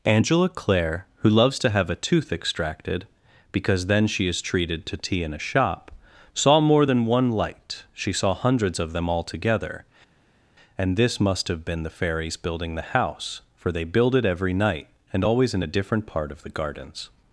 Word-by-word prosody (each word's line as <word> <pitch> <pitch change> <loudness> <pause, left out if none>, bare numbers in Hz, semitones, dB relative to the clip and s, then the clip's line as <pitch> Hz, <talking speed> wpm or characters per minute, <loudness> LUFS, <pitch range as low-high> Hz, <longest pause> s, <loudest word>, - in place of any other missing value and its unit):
Angela 160 +12 +5
Clare, 90 - -1
who 110 - +4
loves 120 +5 +5
to 130 - +3
have 95 -5 +1
a - - -1
tooth 165 - 0
extracted - - -4 0.5
because 95 -2 0
then 105 +2 +4
she 105 -3 0
is 90 0 -1
treated 85 -4 -2
to - - -6
tea 95 -3 -3
in 80 -2 -5
a 75 - -9
shop, - - 0 0.4
saw 145 +3 +7
more 150 -1 +6
than 125 -3 +3
one 120 +2 +3
light, 105 -3 -4
she - - -4
saw 95 -2 +1
hundreds 105 -5 +1
of 85 0 -4
them 85 0 -2
all 85 0 -1
together, 110 +5 -3 0.9
and 95 -1 -1
this 120 -1 +3
must 95 -2 +1
have 85 -4 -4
been 85 -2 -5
the 80 - -10
fairies 80 -2 -3
building 85 0 -6
the 80 0 -8
house, - - -1 0.2
for 90 - -3
they 85 -1 -4
build 120 +9 +3
it 130 -4 +4
every 95 0 0
night 95 -5 0 0.3
and 95 - 0
always 120 +2 +3
in 95 - -1
a 85 - -3
different 105 +6 -2
part 75 -8 -5
of - - -14
the - - -14
Gardens. - - -8
95 Hz, 195 wpm, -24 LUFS, 85-115 Hz, 0.9 s, saw